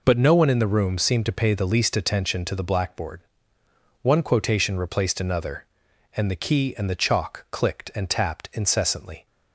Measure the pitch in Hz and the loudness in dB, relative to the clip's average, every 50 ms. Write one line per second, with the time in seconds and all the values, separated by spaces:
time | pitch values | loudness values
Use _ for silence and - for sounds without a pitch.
0 | _ - 123 120 123 147 170 175 160 139 131 120 113 101 104 107 101 92 92 90 | _ 4 4 6 6 6 6 6 6 4 4 2 2 2 2 2 2 2 0 0
1 | - - 127 117 107 - 98 - 117 110 104 95 98 92 107 120 117 - - 107 | 0 0 0 0 0 -2 -2 0 2 2 2 2 0 2 2 2 2 2 0 -2
2 | 95 - 104 101 95 - - 92 87 - 101 95 90 90 95 90 90 - _ - | -2 0 -2 0 -2 -2 -4 -4 -4 -4 -4 -4 -2 0 0 0 0 -4 _ -10
3 | 82 - 85 85 _ _ _ _ _ _ _ _ _ _ _ _ _ _ _ _ | -10 -10 -10 -14 _ _ _ _ _ _ _ _ _ _ _ _ _ _ _ _
4 | - 123 147 165 160 - 135 110 - - 110 101 - - 98 90 90 85 - 101 | 2 2 2 2 2 2 0 2 2 2 0 0 0 -2 -2 -4 -4 -4 -2 -2
5 | 95 90 - - 92 92 90 85 80 76 71 - _ _ _ _ _ _ _ _ | -2 -2 -2 -2 -2 -2 -2 -2 -4 -6 -10 -10 _ _ _ _ _ _ _ _
6 | _ _ _ - 104 98 92 - - - 156 143 135 131 - - 101 95 92 - | _ _ _ -2 -2 -2 -2 -4 -2 0 0 0 0 -2 -4 -4 -4 -4 -2 -2
7 | - - 123 92 78 - - - - _ - - - 101 - - - - - 107 | 0 0 0 0 -2 -6 -14 -18 -14 _ -4 -2 -2 -2 -2 -4 -18 -10 -6 -6
8 | 95 - - - 101 85 80 - - - - 113 104 - - 110 90 - - 82 | -4 -2 0 0 0 -2 -2 -8 -14 -10 -6 -4 -2 0 0 0 0 -2 -4 -4
9 | - 90 82 - _ _ _ _ _ _ | -8 -14 -16 -18 _ _ _ _ _ _